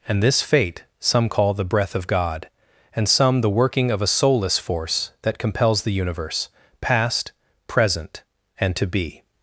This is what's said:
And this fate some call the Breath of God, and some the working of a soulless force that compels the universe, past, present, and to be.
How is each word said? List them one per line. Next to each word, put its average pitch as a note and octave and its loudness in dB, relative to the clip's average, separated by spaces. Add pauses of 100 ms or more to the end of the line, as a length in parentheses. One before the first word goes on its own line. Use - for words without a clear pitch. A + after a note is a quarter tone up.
And G2+ 2
this C3+ 2
fate G2+ 0 (160)
some A#2 2
call G2+ 2
the G2 -2
Breath G2 0
of F#2 -2
God, E2+ -2 (480)
and G#2+ 0
some C3 4
the A2 2
working B2 0
of G#2 0
a G2+ 0
soulless A#2+ 2
force - -6 (120)
that - -2
compels A2+ 0
the G#2+ -2
universe, F2 -4 (300)
past, A#2 -2 (360)
present, - -2 (360)
and F#2+ 2
to - 0
be. F2 -4 (200)